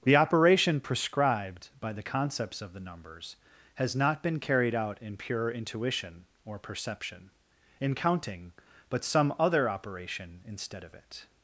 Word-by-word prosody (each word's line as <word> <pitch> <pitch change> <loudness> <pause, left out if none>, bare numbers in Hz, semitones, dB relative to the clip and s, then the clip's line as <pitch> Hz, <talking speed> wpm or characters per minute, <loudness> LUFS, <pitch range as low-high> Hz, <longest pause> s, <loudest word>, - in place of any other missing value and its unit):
The 135 +2 +8
operation 165 +1 +7
prescribed 120 -8 0
by 110 0 -5
the 105 0 -10
concepts 135 -6 -3
of 100 -4 -12
the 100 - -14
numbers 85 -3 -13 0.4
has 130 0 -2
not 155 +3 +2
been 165 -3 -1
carried 125 -4 +2
out 105 -3 -3
in 105 -3 -11
pure 115 +1 -3
intuition 110 -6 -5 0.2
or 105 -1 -10
perception, 95 0 -8 0.5
in 135 0 0
counting, 120 - -2 0.4
but - - -3
some 150 -2 +3
other 160 -6 +4
operation 90 -3 -8
instead 105 -4 -9
of - - -18
it. - - -16
115 Hz, 145 wpm, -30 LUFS, 95-140 Hz, 0.5 s, The